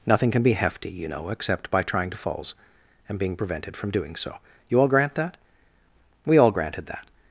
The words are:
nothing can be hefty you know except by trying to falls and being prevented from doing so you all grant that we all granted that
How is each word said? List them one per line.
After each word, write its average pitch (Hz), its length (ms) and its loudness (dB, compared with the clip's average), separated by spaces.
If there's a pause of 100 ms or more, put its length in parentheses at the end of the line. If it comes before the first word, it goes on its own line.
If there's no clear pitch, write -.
nothing 117 260 4
can 117 120 2
be 120 100 4
hefty - 360 -2
you 87 180 -8
know 78 220 -6
except - 400 -4
by 95 140 2
trying 92 260 -2
to 95 80 -10
falls - 380 -8 (520)
and 101 120 -6
being 92 160 -2
prevented 85 420 -6
from 101 140 -6
doing 82 240 -4
so - 200 -8 (340)
you 120 100 4
all 139 80 6
grant 135 280 2
that 165 220 -6 (880)
we 160 120 6
all 120 140 8
granted 82 360 -4
that - 180 -12 (240)